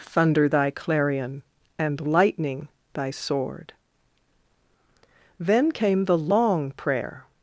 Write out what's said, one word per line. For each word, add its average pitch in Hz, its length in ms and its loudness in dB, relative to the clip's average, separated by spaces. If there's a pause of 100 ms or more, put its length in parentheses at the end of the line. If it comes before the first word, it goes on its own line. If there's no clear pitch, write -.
Thunder 151 460 2
thy 143 220 2
clarion 143 720 -2 (340)
and 151 220 -2
lightning 151 720 0 (240)
thy 135 180 -6
sword! 135 640 -6 (1700)
Then 240 320 2
came 196 320 0
the 180 120 2
"long" 165 540 0
prayer. 131 540 -6 (180)